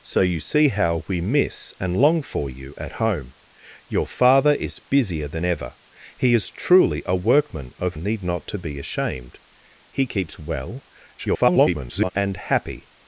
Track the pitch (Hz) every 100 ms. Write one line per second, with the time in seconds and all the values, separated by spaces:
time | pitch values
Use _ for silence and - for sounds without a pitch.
0 | - 107 92 85 - 151 151 101 87 85
1 | - 90 90 147 78 - - - 92 92
2 | 143 170 135 82 69 64 67 - 76 -
3 | 110 85 65 - _ _ - - _ 101
4 | 73 - 123 135 143 147 76 - _ 139
5 | 104 80 73 80 90 80 62 - _ -
6 | - - 127 117 - - - 185 120 76
7 | - 92 98 139 - 80 64 - 92 78
8 | 92 110 92 87 - 95 85 71 69 -
9 | 135 67 62 - _ _ _ _ _ -
10 | 135 101 87 - 76 71 69 127 _ -
11 | - - 107 87 127 180 147 76 62 -
12 | 95 98 98 92 - 131 - 62 - _